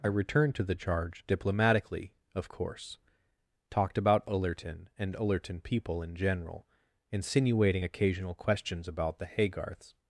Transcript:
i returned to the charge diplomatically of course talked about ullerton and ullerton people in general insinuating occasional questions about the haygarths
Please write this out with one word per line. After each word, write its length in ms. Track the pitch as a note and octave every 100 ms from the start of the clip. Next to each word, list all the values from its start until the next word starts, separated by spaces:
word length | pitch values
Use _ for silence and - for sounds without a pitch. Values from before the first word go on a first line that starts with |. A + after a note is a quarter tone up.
i 40 | G#2+
returned 480 | G2+ F#2+ D3+ D3
to 80 | -
the 120 | F#2+
charge 500 | F2+ - E2+ E2 - -
diplomatically 880 | F#2+ G2 G2 A2+ A2 - F2 F#2 _ _
of 160 | G2 -
course 480 | - E2+ - - - _ _ _ _ _ _ _
talked 280 | - G2 -
about 300 | G#2 G#2+ -
ullerton 640 | G2 F#2 E2+ E2+ E2 F#2 -
and 180 | G2
ullerton 460 | F#2 G#2+ F#2 - F2
people 400 | - A#2+ - E2+
in 140 | E2
general 520 | E2+ G2 F2+ E2+ E2+ _ _ _ _ _
insinuating 760 | G2+ F#2+ C#3+ C3 A2+ G2+ F#2
occasional 520 | F2 - G2+ F2+ F#2+
questions 540 | E2+ - F#2 - F2 E2+
about 300 | D#2+ E2 -
the 80 | F#2
haygarths 680 | - G#2 E2 - - - _